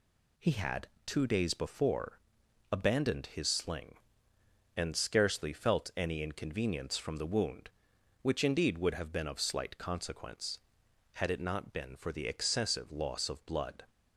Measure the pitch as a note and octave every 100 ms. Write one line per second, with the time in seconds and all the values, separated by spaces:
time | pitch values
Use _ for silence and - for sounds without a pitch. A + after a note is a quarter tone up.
0 | _ _ _ _ F3 A2+ D2+ B1+ - _
1 | - D3+ C3 G2+ E2+ - D#2+ - C#3 C#2
2 | - - _ _ _ _ _ G2+ G2+ C3
3 | C#3+ D2 - - D2 - - D#2+ - -
4 | _ _ _ _ _ _ _ - E2+ D#2
5 | - A2+ G#2 - D2+ C#2+ A#2 F#2 - -
6 | E2+ D#2+ D2+ - D#2+ E2+ A#2 D#2 C2 -
7 | - D2+ D#2 G#2+ E2 - - _ _ _
8 | _ _ C3+ B2+ C#3+ C#3 D#3+ E2 F2 D#2
9 | D#2 E2+ D2+ C#2 - C#2 B1 - - F2
10 | - - A#1 - - - _ _ _ _
11 | _ - F2 F#2 F2+ G2 - F2 C2+ E2+
12 | - D#2+ B1 - - B2+ A2 - B1 D2+
13 | C#2+ B1+ - C#2+ - D#2+ C2+ - - _
14 | _